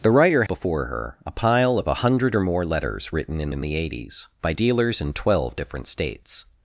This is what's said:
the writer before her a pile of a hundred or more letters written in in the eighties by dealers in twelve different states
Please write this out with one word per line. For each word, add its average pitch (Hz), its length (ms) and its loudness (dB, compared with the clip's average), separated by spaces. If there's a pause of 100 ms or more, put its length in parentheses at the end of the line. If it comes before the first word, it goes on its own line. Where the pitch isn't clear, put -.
the 110 100 4
writer 143 340 4
before 80 420 -2
her 57 400 -8
a - 60 -8
pile 120 480 2
of - 80 -2
a 71 80 2
hundred 123 400 2
or 104 40 4
more 90 240 2
letters 78 480 -4
written 80 280 -2
in 73 100 -2
in 69 100 -4
the 76 160 -4
eighties 76 540 -6 (120)
by 82 120 0
dealers 117 500 2
in 73 120 -2
twelve 71 420 0
different 67 320 -8
states - 580 -6 (200)